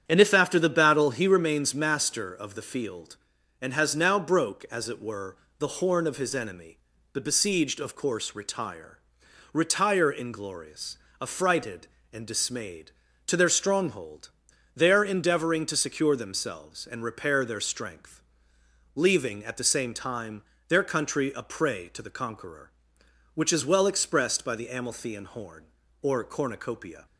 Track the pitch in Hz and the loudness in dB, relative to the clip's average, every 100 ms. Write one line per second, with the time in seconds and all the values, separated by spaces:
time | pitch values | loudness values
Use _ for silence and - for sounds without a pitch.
0 | - 170 202 190 180 180 160 143 156 151 | 4 6 8 6 4 4 4 6 6 6
1 | 147 117 185 185 160 151 139 135 156 147 | 4 2 4 4 4 0 -2 -2 -2 0
2 | - 117 95 90 104 98 - 131 107 90 | -2 -4 -10 -10 -12 -12 -8 -6 -6 -10
3 | 80 - _ _ _ _ 131 139 151 147 | -18 -20 _ _ _ _ -4 0 0 2
4 | 175 202 160 180 117 95 - 117 113 110 | 2 2 2 2 2 -4 -10 -8 -6 -8
5 | 104 104 95 - _ _ 147 - 185 175 | -8 -8 -10 -14 _ _ -6 -2 2 2
6 | 165 135 123 131 110 90 82 _ _ _ | 0 -2 -4 -4 -6 -10 -18 _ _ _
7 | _ 139 127 - 208 185 139 - 135 - | _ -6 0 2 2 2 0 -2 -8 -4
8 | 143 110 - 104 104 - 107 85 80 - | -2 -2 -6 -8 -8 -6 -6 -8 -16 -20
9 | _ _ _ - - 151 165 - 202 196 | _ _ _ -20 -6 -2 0 2 2 4
10 | 151 - 123 104 101 87 78 - - - | 2 0 -8 -8 -10 -10 -14 -14 -14 -14
11 | _ _ 131 - 185 170 110 87 - _ | _ _ -8 0 2 2 0 -12 -18 _
12 | _ 110 110 110 - 123 104 82 - _ | _ -14 -6 -4 -2 -4 -8 -12 -18 _
13 | _ _ - 170 170 - 196 196 170 104 | _ _ -2 4 4 4 2 0 0 -6
14 | 80 78 - _ _ _ _ 127 170 202 | -14 -16 -20 _ _ _ _ 2 6 6
15 | 202 190 170 175 165 160 151 143 135 - | 4 2 2 2 2 0 0 -2 -2 2
16 | 156 135 101 95 117 82 76 - - 117 | 2 2 -2 -6 -6 -8 -14 -16 -12 -8
17 | 113 - 147 139 120 107 - - 107 80 | -8 -4 0 0 0 -4 -6 -6 -10 -14
18 | - - _ _ _ _ _ _ _ - | -20 -20 _ _ _ _ _ _ _ 2
19 | 180 180 127 101 110 113 120 147 123 110 | 4 4 0 -6 -10 -2 0 2 -2 -6
20 | 131 120 113 107 _ _ _ 175 190 160 | -6 -6 -8 -12 _ _ _ 2 2 -2
21 | 147 147 135 127 - - 156 101 87 - | 0 0 -2 -4 -12 -2 -2 -2 -10 -14
22 | 104 - 123 107 90 78 - _ _ _ | -14 -8 -8 -8 -16 -16 -20 _ _ _
23 | _ _ _ - 156 165 131 190 196 185 | _ _ _ -2 0 0 2 4 4 0
24 | - 156 120 - - 113 117 127 123 110 | 0 2 2 -2 -4 -6 -6 -8 -8 -8
25 | 123 104 95 120 95 80 69 _ _ _ | -10 -10 -12 -14 -14 -18 -20 _ _ _
26 | 139 131 104 - 135 101 - 113 87 73 | -2 -2 -2 -4 -4 -4 -8 -8 -10 -16
27 | - | -20